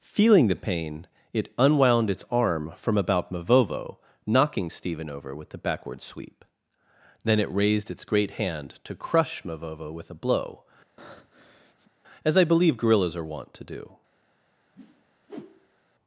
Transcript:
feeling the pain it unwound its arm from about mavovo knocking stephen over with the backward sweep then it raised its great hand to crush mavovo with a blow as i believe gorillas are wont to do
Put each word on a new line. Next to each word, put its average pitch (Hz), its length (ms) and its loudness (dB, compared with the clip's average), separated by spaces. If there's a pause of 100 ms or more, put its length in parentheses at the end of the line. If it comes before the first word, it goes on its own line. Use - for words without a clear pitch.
feeling 202 460 6
the 92 80 2
pain 82 500 -6 (260)
it 107 260 -4
unwound 127 520 4
its - 220 -4
arm 85 460 -2
from 107 200 0
about 92 340 0
mavovo 87 680 0 (260)
knocking 110 440 0
stephen 80 400 -6
over 69 260 -10
with 78 140 -14
the - 80 -12
backward 71 440 -6
sweep - 440 -16 (800)
then 110 120 4
it 85 140 0
raised 104 400 0
its - 140 -12
great 104 260 0
hand 80 540 -6
to 95 100 -10
crush - 480 -2
mavovo 80 480 -8
with 82 180 -12
a 85 60 -12
blow - 480 -4 (1600)
as 156 120 2
i 185 80 6
believe 165 320 4
gorillas 104 380 2
are 85 100 -6
wont 76 280 -10
to - 100 -16
do - 340 -12 (2000)